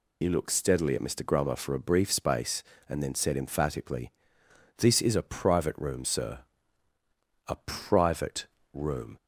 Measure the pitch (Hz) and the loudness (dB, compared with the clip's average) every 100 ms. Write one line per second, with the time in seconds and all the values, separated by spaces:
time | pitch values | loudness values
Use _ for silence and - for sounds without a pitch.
0 | _ _ 87 85 - - - 90 78 65 | _ _ 0 0 0 -2 2 2 2 0
1 | 69 - - 73 71 62 - 67 - 87 | -4 -6 0 2 2 -4 -4 -4 2 2
2 | 98 - 78 62 60 - - - - 71 | 2 0 0 -2 -2 -8 -10 -20 -8 -4
3 | 71 65 - 67 67 - 76 71 - 64 | -4 -2 -2 -2 -2 -2 -2 -2 -6 -8
4 | 60 _ _ _ _ - _ - 117 120 | -8 _ _ _ _ -20 _ 4 4 4
5 | 120 104 - - 98 87 78 - 73 65 | 2 0 -4 0 2 4 2 -4 -6 -4
6 | 65 - 57 - _ _ _ _ _ _ | -4 -4 -4 -8 _ _ _ _ _ _
7 | _ _ _ _ - - - - - 101 | _ _ _ _ -10 -8 -8 -10 4 4
8 | 85 80 - - - _ _ 69 73 65 | 6 2 -4 -8 -12 _ _ -6 -4 -4
9 | 55 53 | -8 -16